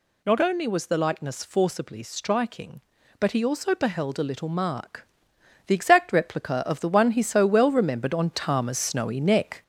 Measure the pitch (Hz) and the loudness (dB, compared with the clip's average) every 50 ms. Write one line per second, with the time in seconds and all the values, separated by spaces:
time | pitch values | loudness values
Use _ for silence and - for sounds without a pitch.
0 | _ _ _ _ _ 202 220 226 330 359 359 349 320 240 196 170 - _ 170 160 | _ _ _ _ _ 2 2 4 2 0 0 -2 -2 -2 -2 -4 -2 _ 0 0
1 | 160 156 156 - 156 139 131 - - - - 196 185 175 - - 147 - 120 110 | 0 -2 -2 -4 -6 -10 -8 -10 -14 -4 0 0 0 0 -2 -8 -10 -10 -12 -14
2 | 113 - - - - - 202 233 240 220 - - - - - - _ _ _ _ | -12 -12 -12 -10 -4 -2 -2 -2 -2 -4 -8 -14 -16 -16 -16 -20 _ _ _ _
3 | _ _ _ _ 208 196 - 226 226 247 294 - - 392 370 - - 226 175 175 | _ _ _ _ -2 0 0 0 0 0 -2 -2 0 -2 0 0 0 -2 0 -2
4 | 147 135 135 - 151 139 135 - 165 160 165 180 190 180 143 117 - - - - | -4 -4 -4 -4 -4 -4 -4 -6 -6 -4 -2 -2 -2 -2 -4 -6 -8 -12 -18 -20
5 | - _ _ _ _ _ _ _ _ _ _ _ _ - 196 185 - - 349 359 | -20 _ _ _ _ _ _ _ _ _ _ _ _ 0 0 0 6 6 6 6
6 | 349 - - 165 - - - 147 - - 135 127 - - 160 - - 170 175 202 | 6 2 0 0 0 0 -8 -10 -6 -4 -4 -4 -2 -2 -4 -2 -2 2 4 4
7 | 226 240 214 247 220 - - 214 196 196 202 220 247 285 269 262 208 151 127 117 | 4 4 2 0 -2 2 2 2 4 6 4 4 4 4 2 2 0 0 -2 -2
8 | 120 135 170 165 165 170 _ - - - 143 131 120 120 127 - - - - 131 | -4 -2 -2 0 -2 -2 _ -4 -2 0 0 0 0 -2 -4 -4 -6 -4 -4 -4
9 | 113 113 117 135 143 185 220 202 - _ - - _ | -4 -2 -4 -2 2 2 2 2 0 _ -12 -18 _